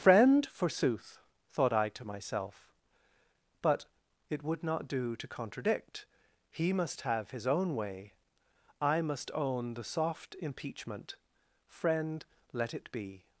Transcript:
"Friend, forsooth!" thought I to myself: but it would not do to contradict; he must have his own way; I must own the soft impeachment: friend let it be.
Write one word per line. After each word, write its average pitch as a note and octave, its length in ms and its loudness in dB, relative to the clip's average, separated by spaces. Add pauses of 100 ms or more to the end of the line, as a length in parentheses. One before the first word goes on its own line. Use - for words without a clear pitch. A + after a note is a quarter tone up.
"Friend, C4 500 8
forsooth!" - 680 -2 (320)
thought C3 200 2
I G#2+ 180 4
to - 140 -14
myself: G2+ 640 -6 (960)
but D#3 240 2 (460)
it D3+ 100 -4
would D#3+ 220 -4
not D#3+ 240 -4
do B2 280 -2
to - 120 -10
contradict; - 800 -4 (420)
he E3+ 240 0
must F#3 280 -2
have A2+ 280 -2
his A2+ 160 -10
own E3 300 2
way; G2+ 380 -6 (680)
I D3+ 220 2
must D3 320 -4
own B2+ 400 -2
the A#2 80 -8
soft - 580 -4
impeachment: - 760 -10 (500)
friend D#3+ 580 -2 (260)
let A#2 220 -2
it - 180 -10
be. F#2+ 340 -8 (160)